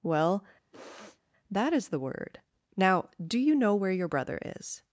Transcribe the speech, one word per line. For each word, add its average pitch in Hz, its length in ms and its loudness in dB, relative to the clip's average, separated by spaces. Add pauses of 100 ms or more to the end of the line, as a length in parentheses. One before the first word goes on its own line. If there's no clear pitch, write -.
"Well, 170 400 2 (1080)
that 220 220 0
is 294 160 0
the 147 120 -4
word! - 400 -8 (360)
Now, 190 320 4 (180)
do 226 120 -2
you 294 180 4
know 220 180 4
where 196 180 0
your 180 160 0
brother 143 380 -2
is?" - 380 -12 (100)